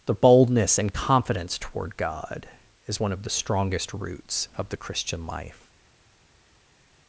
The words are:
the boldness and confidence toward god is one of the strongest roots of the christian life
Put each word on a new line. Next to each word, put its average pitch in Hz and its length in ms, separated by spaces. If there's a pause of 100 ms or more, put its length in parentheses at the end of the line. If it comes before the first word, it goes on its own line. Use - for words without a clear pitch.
the 120 80
boldness 123 640
and 101 160
confidence - 640
toward - 380
god - 500 (400)
is 104 140
one 101 120
of 95 120
the 110 80
strongest 95 640
roots 92 600
of - 140
the - 80
christian - 480
life 80 380 (1500)